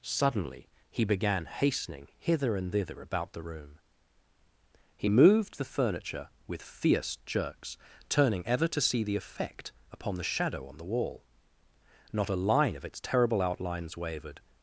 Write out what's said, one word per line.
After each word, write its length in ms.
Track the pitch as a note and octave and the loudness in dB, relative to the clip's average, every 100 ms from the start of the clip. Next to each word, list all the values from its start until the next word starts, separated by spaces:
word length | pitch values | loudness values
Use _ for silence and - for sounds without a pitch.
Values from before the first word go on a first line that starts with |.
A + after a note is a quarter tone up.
Suddenly 640 | - - C#3 A#2 D2+ B1+ - _ _ | -6 2 2 2 -4 -8 -18 _ _
he 160 | - | -2
began 400 | G#2+ G2 G#2 F#2+ | 2 2 2 0
hastening 600 | E2 - C#3+ - - C#2 C#2+ _ | -4 0 0 0 -8 -12 -14 _
hither 380 | - D#3+ C3+ | 0 2 2
and 160 | G2 F#2 | 0 0
thither 300 | G#2 E2 C#2+ | 0 -2 -8
about 320 | - F2 E2 | -4 -4 -4
the 100 | E2+ | -8
room. 400 | E2 D#2+ C#2+ D2 _ _ _ _ _ _ _ _ _ _ _ _ | -10 -10 -12 -20 _ _ _ _ _ _ _ _ _ _ _ _
He 120 | G#2+ | 2
moved 520 | G#2+ E3 A3 G#3 - | 8 8 8 0 -8
the 60 | |
furniture 640 | C3+ - A#2+ F2+ - D2 D2 _ - | -6 0 0 0 -6 -10 -10 _ -10
with 140 | E2+ | -10
fierce 560 | - - E3 F#2+ - - - | -10 -2 2 2 0 -10 -4
jerks, 500 | G#2+ D2+ - - - - - - | -2 -2 -8 -14 -14 -18 -20 -2
turning 360 | - C#3 F#2+ F2 | 2 4 2 0
ever 220 | B2 D#3+ | 0 0
to 140 | - | 0
see 220 | - A#2+ | 0 0
the 120 | G#2 G2+ | 0 -2
effect 560 | - - D#3 - - - - | -4 -8 -8 -8 -18 -20 -20
upon 240 | - G#2+ F#2 | -8 -4 -4
the 80 | |
shadow 440 | - - F3 D#2+ C#2 | -4 -2 -2 -4 -10
on 100 | D2 | -12
the 60 | |
wall. 380 | E2+ A#2+ F2 C2+ _ _ _ _ _ _ _ - - | -4 -2 -2 -6 _ _ _ _ _ _ _ -20 -6
Not 180 | G#2+ G2 | -2 0
a 60 | F#2 | 0
line 400 | F#2+ B2+ C#3+ D2 | 2 4 2 -2
of 80 | |
its 160 | E2 - | -10 -10
terrible 420 | - B2+ A#2+ A2 | 0 2 4 4
outlines 540 | F2+ F2+ F#2 F2 E2 - | 0 -2 -4 -4 -6 -6
wavered. 440 | E2 D#2+ D2+ D2 _ _ | -6 -6 -10 -14 _ _